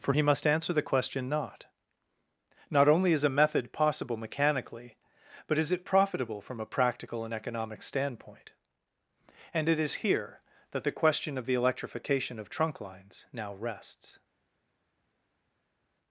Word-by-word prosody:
For 140 - +1
he 150 +2 +3
must 145 +1 +3
answer 160 +3 +2
the 150 -4 0
question 130 0 0
not 150 +1 -4 1.1
not 140 0 +6
only 170 +4 +6
is 150 -2 +1
a 145 -1 +2
method 150 -5 +3
possible 150 -5 +1
mechanically, 120 -1 -2 0.5
but 155 - +1
is 160 +1 +2
it 180 0 0
profitable 190 - +1
from 115 +2 -10
a 110 - -6
practical 120 -2 -1
and 115 - -7
economic 110 -1 -6
standpoint? 135 -4 -5 1.0
And 160 -1 0
it 165 -1 +3
is 155 -2 0
here - - 0 0.3
that - - -4
the - - +1
question 155 -2 +2
of 125 - -5
the 130 - +2
electrification 125 0 -1
of 105 - -10
trunk 160 -1 -1
lines 95 0 -14
now 105 -4 -7
rests. 110 0 -9
135 Hz, 145 wpm, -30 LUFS, 115-150 Hz, 1.1 s, not